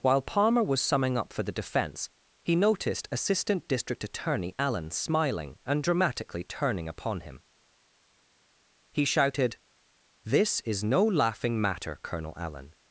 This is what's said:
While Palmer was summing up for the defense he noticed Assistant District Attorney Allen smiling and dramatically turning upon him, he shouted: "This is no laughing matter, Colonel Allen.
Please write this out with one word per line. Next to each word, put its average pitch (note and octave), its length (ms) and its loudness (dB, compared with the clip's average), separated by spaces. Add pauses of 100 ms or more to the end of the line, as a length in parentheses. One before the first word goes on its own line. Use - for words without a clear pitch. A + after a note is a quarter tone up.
While C3 200 6
Palmer A3+ 420 4
was C#3 180 2
summing C3 360 2
up - 160 -2
for G#2+ 100 -2
the G2 80 -2
defense - 580 -2 (320)
he E3+ 140 2
noticed F#3+ 560 2
Assistant - 560 -2
District - 360 -2
Attorney G#2+ 560 -4
Allen G#2+ 320 -2
smiling B2 720 -2
and D3 180 0
dramatically E3+ 600 -2
turning G2+ 440 -2
upon F#2 340 -4
him, C2+ 200 -14 (1500)
he D3 140 0
shouted: C#3 540 0 (680)
"This D3 380 2
is G#2 200 -2
no B2+ 220 4
laughing A#2+ 560 2
matter, F2+ 420 -2
Colonel D#2+ 360 -6
Allen. D2 360 -8 (160)